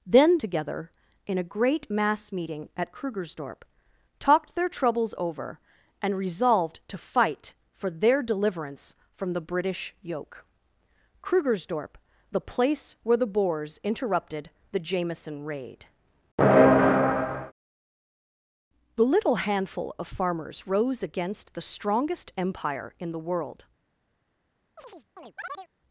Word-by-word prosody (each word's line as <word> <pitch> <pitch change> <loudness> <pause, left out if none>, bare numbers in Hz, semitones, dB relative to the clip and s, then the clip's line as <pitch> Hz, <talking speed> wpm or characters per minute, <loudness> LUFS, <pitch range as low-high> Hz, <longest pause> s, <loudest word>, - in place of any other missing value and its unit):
Then 295 - +8
together 165 - -4 0.4
in 195 -2 -1
a 180 - -1
great 245 - 0
mass 210 0 0
meeting 160 -5 -6
at 175 -1 -4
Krugersdorp, 195 - -8 0.6
talked 305 +3 +4
their 350 +1 +1
troubles 235 - +1
over, 170 -2 -6 0.4
and 200 -1 -1
resolved 190 -1 +2
to - - -6
fight - - 0 0.2
for 195 - -4
their 230 - +3
deliverance 195 - -2 0.2
from 185 -2 -4
the 175 - -2
British 180 +3 -4
yoke. - - -10 0.8
(Krugersdorp 235 - 0 0.4
the - - 0
place 275 +3 -1
where 235 +1 +4
the 255 - +2
Boers 170 -8 -1
interrupted 175 - -2 0.2
the 195 - -1
Jameson 165 -4 -4
raid.) 140 -6 -10 0.5
The 65 0 +7 1.5
little 275 - +4
handful 200 -3 -2
of 175 - -8
farmers 175 -4 -4
rose 220 +5 +1
against 185 +3 -5
the 170 - -7
strongest 240 - -1
empire 155 -8 -4
in 170 -2 -7
the 165 - -7
world. 175 +2 -5
190 Hz, 110 wpm, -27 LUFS, 165-235 Hz, 1.5 s, Then